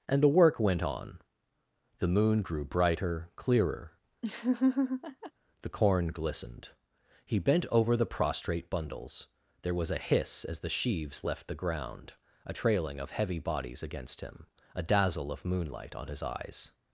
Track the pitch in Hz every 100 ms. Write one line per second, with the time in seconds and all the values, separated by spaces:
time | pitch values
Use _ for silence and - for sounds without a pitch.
0 | - 139 143 156 165 - 104 90 82 62
1 | 50 87 _ _ _ _ _ _ _ _
2 | 90 95 110 110 98 78 71 90 87 85
3 | 90 82 82 - - 123 85 - - _
4 | _ _ 220 - 233 247 262 254 262 262
5 | 311 269 440 _ _ _ - - 104 92
6 | 85 78 78 - 60 58 - _ _ _
7 | _ _ _ 104 90 170 - 117 113 117
8 | 117 - 76 - - 85 - 87 76 62
9 | - - - _ _ _ 87 87 82 80
10 | - 123 - - - 82 82 - 127 90
11 | 73 - - 73 - 80 90 80 60 50
12 | - _ _ _ - - 117 104 78 71
13 | 71 - 101 85 80 76 65 64 78 76
14 | 65 - - - - _ _ - 80 104
15 | 95 80 71 71 90 90 80 55 52 -
16 | 67 73 64 - - - - _ _